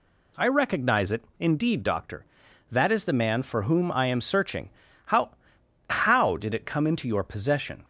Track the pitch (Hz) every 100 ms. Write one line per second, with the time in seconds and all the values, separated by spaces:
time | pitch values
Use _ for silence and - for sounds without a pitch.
0 | _ _ _ - 220 277 269 160 123 107
1 | 98 110 - _ 170 156 240 180 98 82
2 | - - - _ - - _ 117 170 220
3 | 180 131 113 117 131 117 101 165 175 131
4 | 131 123 - 196 190 87 - _ _ _
5 | - 220 226 _ _ _ _ _ - -
6 | 208 247 147 87 107 110 - 147 156 165
7 | 123 101 92 107 110 143 - -